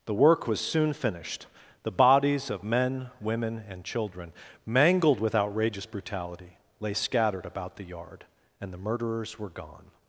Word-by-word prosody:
The 110 - -3
work 150 +10 +6
was - - 0
soon 155 -1 +1
finished. 90 - -5 0.4
The - - -3
bodies 140 +2 +5
of 100 -1 -5
men, 125 +3 -1
women, 115 +1 -3
and 90 -2 -12
children, 90 -7 -5 0.3
mangled 150 - +5
with 110 +1 -1
outrageous 105 0 0
brutality, 90 -5 -9 0.2
lay 105 -1 -4
scattered 110 -3 0
about 90 -2 -8
the 100 - -11
yard; 90 0 -14 0.4
and 100 -2 -9
the - - -11
murderers 115 +2 -4
were 105 -2 -7
gone. 80 -4 -15
110 Hz, 155 wpm, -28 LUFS, 95-125 Hz, 0.4 s, work